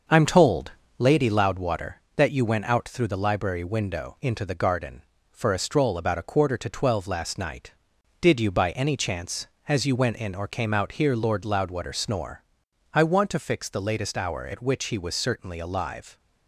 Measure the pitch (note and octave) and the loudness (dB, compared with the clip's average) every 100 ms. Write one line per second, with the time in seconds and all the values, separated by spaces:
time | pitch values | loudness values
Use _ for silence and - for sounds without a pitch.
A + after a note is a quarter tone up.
0 | _ D#3+ D3+ F3+ C#3+ D#2+ - - _ - | _ 4 8 8 8 4 -6 -18 _ 0
1 | B2 D3+ B2 G#2 G2 F#2 F2 D#2+ - - | 4 4 4 4 2 2 -2 -4 -6 -14
2 | _ - C#3+ C#3 A2 A2 G2 A#2+ - - | _ 2 2 4 0 0 0 -2 -2 -4
3 | A2+ F#2+ G#2 G#2 G2+ F2 F2 A2 G2+ E2+ | -4 0 0 0 -2 -4 -2 -2 -2 -4
4 | B1+ - C3 A2 F#2+ F2 F#2+ F2 D2 B1+ | -8 -6 -4 -2 -4 0 0 0 -4 -14
5 | _ _ _ _ A#2 F#2 - C#3+ C3 E2+ | _ _ _ _ 0 0 0 2 2 0
6 | F2 E2 - D3+ D3 B2 A2 - C3+ A2 | -2 -2 0 2 2 0 -6 -2 0 0
7 | F#2+ F2 E2+ - E2+ B1+ - _ _ _ | -2 -6 -6 -6 -8 -8 -18 _ _ _
8 | _ _ F3 C3 G#2+ F#2+ F2+ - C#3+ C#3 | _ _ 4 4 2 2 0 0 -2 -2
9 | - F2 F2 - - _ - D3 C#3 B2 | -4 -6 -6 -10 -10 _ -2 0 2 2
10 | B2 G#2 G#2+ F#2+ G2+ - A2+ G#2+ G2+ - | 2 0 -6 -6 -6 -4 0 0 -2 0
11 | D3+ A#2+ A2+ G#2 G#2 G2+ F#2 F2 D#2+ - | 2 2 0 0 0 -2 0 -4 -6 -6
12 | - G2 C#2 - _ _ _ _ _ D3+ | -4 -4 -4 -12 _ _ _ _ _ 2
13 | D#3+ F#3+ G3+ D#3 - A#2 - G#2+ G2+ A2 | 4 2 0 -4 -4 -6 -4 -4 -2 -2
14 | G2+ G#2 F#2 C#2+ C2 G2 B2 C3 - A2 | -4 -4 -6 -6 -8 -6 -2 -2 -2 -4
15 | E2+ - C3 G#2+ G2 E2+ E2+ F#2+ D2 A1+ | -4 -4 -2 -4 -6 -8 -4 -4 -4 -8
16 | - - _ _ | -16 -20 _ _